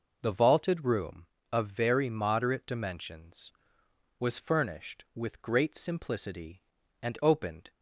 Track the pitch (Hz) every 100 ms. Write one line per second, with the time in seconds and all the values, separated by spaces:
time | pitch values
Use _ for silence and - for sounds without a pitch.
0 | _ _ 117 95 120 160 - 175 131 110
1 | 80 82 - _ _ 120 107 98 117 127
2 | 135 110 104 113 120 131 - 120 101 87
3 | - 82 82 - - _ _ _ _ _
4 | _ _ 123 - - 165 120 78 - -
5 | - - 113 - - 120 151 - - 170
6 | - 110 - 90 82 95 _ _ _ _
7 | 120 110 151 156 90 80 - _